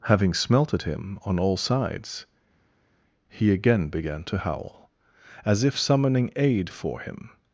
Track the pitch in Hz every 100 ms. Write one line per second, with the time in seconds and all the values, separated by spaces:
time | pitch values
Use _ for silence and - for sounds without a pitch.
0 | - 104 95 80 - 120 151 90 85 76
1 | 92 98 - 90 95 95 - 127 104 -
2 | - - - _ _ _ _ _ _ _
3 | _ _ _ - 104 95 107 113 78 82
4 | 78 76 - 95 85 76 50 - _ _
5 | _ _ - - 107 101 135 - - 139
6 | 139 127 123 - 139 110 87 - 78 60
7 | - - - _ _